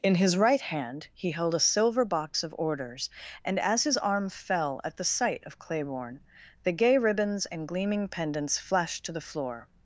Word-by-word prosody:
In 195 -1 +5
his 185 0 +5
right 235 +8 +5
hand 145 -2 -6
he 180 - -4
held 170 0 -1
a 170 - +2
silver 230 - +5
box 155 -6 -1
of 165 -2 -9
orders, 135 -6 -4 0.3
and 185 0 0
as 225 +5 +3
his 295 -3 +3
arm 200 -1 0
fell 160 -8 -2
at 160 - -7
the 185 - -5
sight 235 +6 +1
of - - -16
Claiborne, 135 -5 -6 0.4
the 180 - +2
gay 235 +9 +5
ribbons 210 -4 +1
and 160 -2 -8
gleaming 200 +4 -1
pendants 150 -5 -1
flashed 180 -3 -1
to 175 - -5
the 165 -1 -6
floor. 130 -7 -7
175 Hz, 190 wpm, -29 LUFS, 150-200 Hz, 0.4 s, In